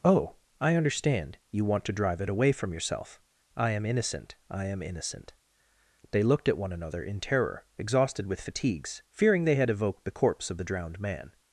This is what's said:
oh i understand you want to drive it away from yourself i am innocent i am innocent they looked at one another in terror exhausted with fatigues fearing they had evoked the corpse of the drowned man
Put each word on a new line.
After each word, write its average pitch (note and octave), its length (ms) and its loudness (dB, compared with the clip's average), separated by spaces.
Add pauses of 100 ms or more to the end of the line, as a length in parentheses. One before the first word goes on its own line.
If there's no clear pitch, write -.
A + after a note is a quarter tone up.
oh - 320 4 (240)
i D#3 160 2
understand C#3 640 0 (140)
you G#2 140 0
want G#2 200 0
to - 60 -2
drive F#2+ 300 0
it G2 80 -2
away A#2 220 4
from G2+ 220 -2
yourself - 460 -6 (360)
i A#2 160 0
am G#2+ 140 -2
innocent - 500 -4 (140)
i F#2+ 160 -4
am G2 160 -4
innocent - 520 -8 (800)
they G#2 120 4
looked C3+ 260 4
at F#2+ 80 2
one F#2+ 160 -4
another E2+ 300 -6
in G2 160 -6
terror A2+ 460 -2 (120)
exhausted B2+ 500 0
with F#2+ 140 -2
fatigues - 680 -4
fearing G3 340 4
they D#3 100 4
had C3+ 140 4
evoked G#2 360 0
the G2 60 -4
corpse - 380 0
of F2 100 -6
the F2+ 80 -6
drowned F2 360 -6
man D#2 320 -8 (200)